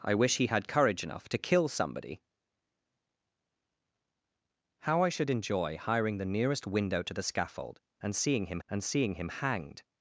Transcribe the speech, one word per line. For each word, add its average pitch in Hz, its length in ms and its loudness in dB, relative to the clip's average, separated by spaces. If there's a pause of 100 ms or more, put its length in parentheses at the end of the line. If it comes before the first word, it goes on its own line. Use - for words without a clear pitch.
I 104 120 2
wish 120 220 4
he 123 100 4
had 107 200 2
courage 123 360 4
enough - 260 -10
to - 80 0
kill 180 300 2
somebody. - 540 -4 (2500)
How 165 200 2
I 180 60 4
should 151 200 -2
enjoy 95 480 0
hiring 110 400 0
the 98 80 -2
nearest 113 400 0
window 95 380 0
to - 100 -8
the 95 100 -4
scaffold, - 580 -6 (200)
and 104 140 -2
seeing 127 300 0
him 87 240 -6
and 101 140 -4
seeing 120 300 0
him 85 160 -4
hanged! 92 540 -6 (180)